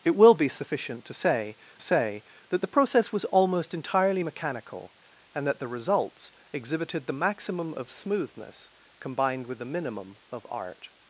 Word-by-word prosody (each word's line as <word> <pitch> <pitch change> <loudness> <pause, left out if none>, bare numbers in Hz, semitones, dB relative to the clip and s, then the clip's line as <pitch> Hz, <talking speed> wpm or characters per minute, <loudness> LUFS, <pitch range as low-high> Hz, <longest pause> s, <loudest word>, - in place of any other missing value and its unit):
It 335 -2 +4
will 230 +2 +12
be 180 - +2
sufficient - - -6
to - - -10
say 105 0 0 0.2
say 105 0 +1 0.3
that 180 - +1
the 195 0 -5
process 255 -5 +5
was 210 -3 -2
almost 185 -3 +3
entirely 190 +3 +2
mechanical, 150 -7 -6 0.4
and 145 -1 -4
that 140 - 0
the 135 - -6
results 120 -1 -1 0.2
exhibited 160 +3 -4
the - - -3
maximum 180 0 -2
of 130 -1 -8
smoothness 200 +7 -6 0.3
combined 130 -1 -1
with 130 0 -9
the 120 - -8
minimum 110 - -6
of - - -10
art. - - -9
160 Hz, 155 wpm, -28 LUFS, 130-190 Hz, 0.4 s, will